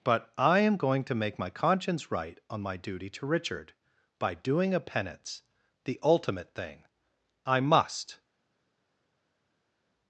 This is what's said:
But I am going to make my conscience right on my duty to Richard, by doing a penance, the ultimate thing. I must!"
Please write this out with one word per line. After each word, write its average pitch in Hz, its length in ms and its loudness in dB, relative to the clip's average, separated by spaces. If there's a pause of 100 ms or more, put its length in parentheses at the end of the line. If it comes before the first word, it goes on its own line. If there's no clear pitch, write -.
But 117 340 2
I 160 220 6
am 214 180 4
going 135 280 2
to 127 100 -2
make 107 220 -2
my 92 120 -4
conscience 180 600 0
right 85 280 -4 (100)
on 107 120 -6
my 95 140 -4
duty 92 360 -8
to - 140 -12
Richard, 143 480 -4 (440)
by 95 160 -2
doing 170 400 0
a 175 60 0
penance, - 640 -8 (400)
the 127 180 -6
ultimate 143 540 2
thing. 78 300 -10 (600)
I 131 140 2
must!" - 580 2 (1900)